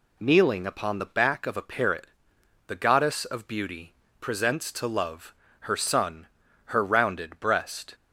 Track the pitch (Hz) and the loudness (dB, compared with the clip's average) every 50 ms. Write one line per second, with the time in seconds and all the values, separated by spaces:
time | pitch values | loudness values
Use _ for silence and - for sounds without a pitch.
0 | _ _ _ _ 107 127 156 185 190 143 110 92 90 98 - - - 104 101 98 | _ _ _ _ 2 6 6 6 6 4 2 0 -4 -6 -6 -4 -4 -4 -2 -4
1 | 92 - _ 113 117 135 147 - - 123 107 101 - - - - 127 101 85 - | -6 -4 _ 2 2 2 2 -2 -6 -6 -6 -8 -10 -8 -4 0 2 2 0 0
2 | - _ _ _ _ _ _ _ _ _ _ _ _ - 104 90 - 120 123 139 | -6 _ _ _ _ _ _ _ _ _ _ _ _ -10 -8 -2 2 4 4 4
3 | 147 151 - - - - - 117 110 - 113 107 101 90 90 82 82 85 _ _ | 2 0 -2 -6 -8 -8 -10 -10 -10 -8 -6 -6 -6 -6 -8 -14 -16 -20 _ _
4 | _ _ _ _ - - 113 98 110 117 - - - - - - 123 120 110 104 | _ _ _ _ -6 -6 -2 2 2 2 2 0 -6 -8 -8 -6 -6 -2 0 0
5 | 90 82 82 85 - - _ _ _ _ _ _ - - 104 - - - - 131 | -2 -2 -6 -12 -18 -20 _ _ _ _ _ _ -6 -4 -4 -2 -2 0 2 0
6 | 101 87 80 80 80 _ _ _ _ _ _ _ _ - - 113 104 95 104 113 | 0 0 -6 -12 -20 _ _ _ _ _ _ _ _ -2 0 0 2 4 4 4
7 | 120 104 92 82 82 78 - _ - 110 107 87 - - - - - - - _ | 4 2 0 -6 -10 -12 -12 _ 0 2 2 2 0 -6 -12 -14 -14 -16 -20 _
8 | _ _ | _ _